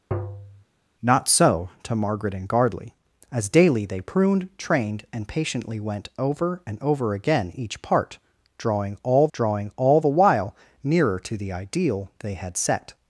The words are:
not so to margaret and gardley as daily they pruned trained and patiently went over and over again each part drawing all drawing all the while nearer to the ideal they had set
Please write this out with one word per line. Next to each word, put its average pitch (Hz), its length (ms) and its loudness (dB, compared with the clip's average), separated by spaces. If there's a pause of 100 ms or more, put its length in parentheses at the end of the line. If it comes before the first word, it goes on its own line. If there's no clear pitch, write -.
(1000)
not 123 280 2
so 90 400 4 (140)
to 120 120 -6
margaret 104 380 -2
and 95 140 -8
gardley 117 460 0 (380)
as 110 160 -4
daily 147 380 4
they 95 160 -8
pruned 190 560 0
trained 107 560 -2
and 107 140 -8
patiently 113 520 -6
went 104 380 -6
over 147 500 -2
and 107 140 -8
over 135 320 0
again 104 420 0
each 117 260 -8
part - 360 0 (400)
drawing 104 460 -2
all 131 280 4
drawing 104 440 -2
all 135 240 4
the 156 80 2
while 143 480 2 (280)
nearer 139 360 2
to - 180 -8
the 98 160 -6
ideal 101 680 -4
they 101 140 -6
had 92 240 -8
set - 360 -2 (160)